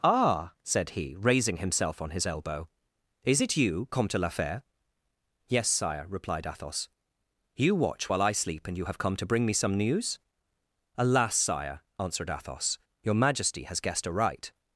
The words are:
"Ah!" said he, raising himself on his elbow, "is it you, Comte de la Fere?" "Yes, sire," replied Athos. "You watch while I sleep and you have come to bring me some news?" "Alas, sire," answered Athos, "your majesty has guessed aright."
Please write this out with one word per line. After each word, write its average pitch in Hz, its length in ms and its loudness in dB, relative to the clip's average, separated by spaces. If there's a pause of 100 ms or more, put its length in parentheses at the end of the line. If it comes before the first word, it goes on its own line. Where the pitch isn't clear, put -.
"Ah!" 160 500 4 (100)
said 95 280 0
he, 76 240 -6
raising 110 420 2
himself 90 440 0
on 80 80 -6
his 82 160 -2
elbow, 78 420 -4 (560)
"is 135 160 4
it 254 160 0
you, 107 360 2
Comte 110 220 2
de 107 40 0
la 90 120 2
Fere?" 85 340 -4 (840)
"Yes, 120 220 2
sire," 78 380 -2
replied 90 400 -4
Athos. - 420 -8 (680)
"You 170 200 4
watch 117 340 -2
while 95 140 2
I 104 100 4
sleep 85 380 -4
and 90 80 -4
you 90 80 -2
have 92 160 -4
come 95 180 0
to - 100 -6
bring 117 200 2
me 107 80 2
some 101 200 2
news?" 120 440 0 (800)
"Alas, 123 360 2
sire," 73 460 -2 (180)
answered 90 300 -4
Athos, - 480 -6 (260)
"your 107 120 2
majesty 127 480 0
has 87 180 -8
guessed 87 260 -4
aright." 85 460 -2 (240)